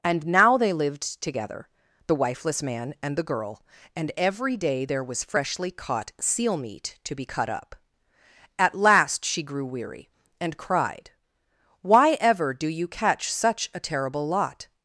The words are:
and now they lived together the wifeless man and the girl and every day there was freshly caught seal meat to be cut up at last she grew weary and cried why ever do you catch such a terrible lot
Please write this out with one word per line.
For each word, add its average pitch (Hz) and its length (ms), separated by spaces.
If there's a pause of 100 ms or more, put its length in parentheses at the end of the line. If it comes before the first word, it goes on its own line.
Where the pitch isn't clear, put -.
and 170 220
now 202 320
they 220 160
lived 147 480
together 120 480 (380)
the 160 80
wifeless 135 480
man 120 380
and 143 160
the 165 60
girl 110 400 (320)
and 156 220
every 220 400
day 135 280
there 135 200
was 123 200
freshly 180 500
caught - 480
seal 233 360
meat 117 480
to 143 120
be 131 100
cut 117 260
up - 260 (840)
at 185 180
last 196 480
she - 180
grew 143 240
weary 127 440 (300)
and 165 180
cried - 540 (680)
why 254 380
ever 175 340
do 156 140
you 165 200
catch - 440
such - 420
a 180 60
terrible 143 480
lot 165 400 (160)